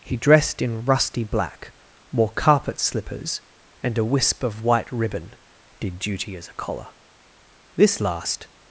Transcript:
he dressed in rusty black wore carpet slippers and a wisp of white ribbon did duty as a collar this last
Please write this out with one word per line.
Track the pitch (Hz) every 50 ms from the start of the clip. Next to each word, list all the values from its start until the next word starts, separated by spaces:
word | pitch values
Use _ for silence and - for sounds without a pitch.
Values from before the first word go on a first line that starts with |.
he | _ - 131
dressed | 120 - 143 151 151 - - - -
in | 131 120 113 110 117
rusty | 131 135 127 - - - 123 113
black | 107 - 107 90 73 - - - - - _ - - _ _ _ -
wore | - 120 113 107
carpet | - - - 156 147 139 - - 101 -
slippers | - - - 113 - - 107 110 - 160 - - - - _ _ _ - _ - -
and | 127 110
a | 113 110
wisp | 110 135 135 123 - - - -
of | 117 104 107
white | 110 117 117 117 - -
ribbon | 131 117 113 104 - 90 80 101 - - _ _ - - _ _ - -
did | - 95 87 92
duty | - 104 101 92 - - 95
as | 87 82
a | - -
collar | - - - 85 60 57 - - - - _ _ _ _ - _ _ _ _ _ _ _ _ -
this | - 208 208 - -
last | 107 92 85 82 - - - - - - _ _ _ -